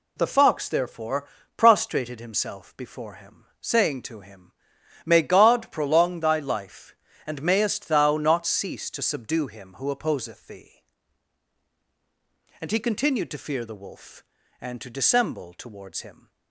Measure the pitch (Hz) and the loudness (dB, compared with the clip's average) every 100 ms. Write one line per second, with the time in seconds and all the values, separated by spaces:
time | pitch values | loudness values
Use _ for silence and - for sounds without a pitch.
0 | _ - 165 - 277 190 - 151 127 - | _ -4 0 4 4 4 -4 -2 -4 -8
1 | 113 139 - - _ - 226 208 - 147 | -4 -4 -6 -20 _ 6 6 8 2 -4
2 | 120 120 117 107 120 98 - - 123 - | -4 -10 -8 -6 -6 -8 -14 -12 -12 -10
3 | 110 95 98 92 _ _ - 233 185 135 | -12 -12 -20 -20 _ _ 0 2 2 -2
4 | - 113 95 95 90 _ _ _ _ - | -10 -14 -16 -20 -20 _ _ _ _ -14
5 | - 170 143 185 220 240 - - 143 160 | 2 4 6 6 6 4 -4 -4 2 4
6 | 180 175 156 156 135 110 98 - - _ | 4 0 0 0 -2 -4 -6 -20 -20 _
7 | _ _ - 147 156 196 208 - - 156 | _ _ -10 -4 0 2 0 -2 0 4
8 | 147 151 151 170 - - 196 127 - - | 4 4 2 2 0 -4 -4 -6 -10 -6
9 | - 139 113 165 135 104 95 101 135 139 | -4 -6 -2 -2 -2 -8 -16 -6 -6 -2
10 | 160 143 113 104 - 98 87 _ _ _ | -2 -2 -4 -14 -16 -16 -18 _ _ _
11 | _ _ _ _ _ _ _ _ _ _ | _ _ _ _ _ _ _ _ _ _
12 | _ _ _ _ _ _ 160 220 233 208 | _ _ _ _ _ _ -4 -2 -2 0
13 | 294 254 156 147 - 135 113 104 95 87 | 0 0 -4 -8 -4 -4 -4 -10 -12 -14
14 | - - _ _ _ _ 127 123 127 127 | -20 -20 _ _ _ _ -10 -10 -10 -2
15 | - 240 208 104 87 - 120 101 95 - | 2 2 2 -4 -12 -14 -14 -14 -12 -12
16 | 107 90 _ _ _ | -12 -18 _ _ _